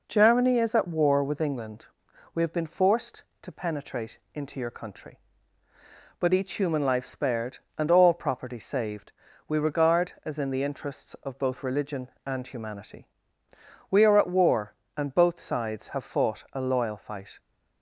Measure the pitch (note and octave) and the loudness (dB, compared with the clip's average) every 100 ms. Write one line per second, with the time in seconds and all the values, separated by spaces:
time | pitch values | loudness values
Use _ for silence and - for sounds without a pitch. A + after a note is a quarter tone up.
0 | _ G#3 G#3+ A#3+ B3 B3 A3+ G3 F3 D#3+ | _ 4 4 6 2 2 2 0 0 2
1 | D3 C#3+ C#3+ D3 D3+ C3 A2 G#2+ - _ | 2 2 0 -2 -2 -4 -8 -12 -18 _
2 | _ _ - E3 E3 F3 E3 - F#3+ A3+ | _ _ -10 -4 -2 -2 -6 0 2 2
3 | - - _ _ - - F3 D3+ - B2+ | -2 -12 _ _ -16 -8 -6 -6 -6 -8
4 | A2+ - _ D3+ C#3 C#3 A#2+ - A2 - | -8 -12 _ -10 -8 -6 -8 -8 -12 -12
5 | - - _ _ _ _ _ _ - - | -18 -20 _ _ _ _ _ _ -20 -20
6 | - _ F3 F#3 - - F#3 D#3 C#3 B2+ | -20 _ 0 2 0 -2 0 0 0 0
7 | - - C#3 A#2 A#2+ - _ - D#3 F3+ | -2 -4 -2 -2 -4 -10 _ -6 4 6
8 | F3+ E3+ D3+ B2+ B2 A#2+ - C#3 A2 G#2 | 6 4 -2 -4 -6 -8 -4 -2 -2 -6
9 | - _ _ _ _ D#3 D3+ D3+ D#3+ E3+ | -12 _ _ _ _ -2 0 2 2 2
10 | F3+ - - D3 C3+ C3 C#3 C#3+ C#3+ - | -2 -6 -8 -4 -2 -2 -4 -4 -8 -10
11 | - - C#3 B2+ C3 B2+ C3 C3+ C#3 C#3 | -14 -10 -10 -4 -4 -2 -4 -2 -4 -6
12 | B2 _ - C3 B2 A#2+ A2 G2+ - - | -8 _ -8 -6 -6 -10 -8 -10 -12 -18
13 | - _ _ _ _ - - - _ G3 | -20 _ _ _ _ -20 -20 -20 _ 4
14 | G#3+ G#3 - F3+ F3 A#2 G#2 _ _ - | 6 6 4 4 4 4 -2 _ _ -6
15 | C#3+ F3 F3 - - C3+ A2+ A2 - C#3 | 0 4 4 2 -4 -2 -2 -6 -6 -8
16 | - D3+ A#2+ G#2+ - C#3 C3 B2+ A#2 G#2 | -4 0 0 0 -10 -6 -2 0 -2 -6
17 | - G2+ G2 - _ _ _ _ | -10 -12 -12 -18 _ _ _ _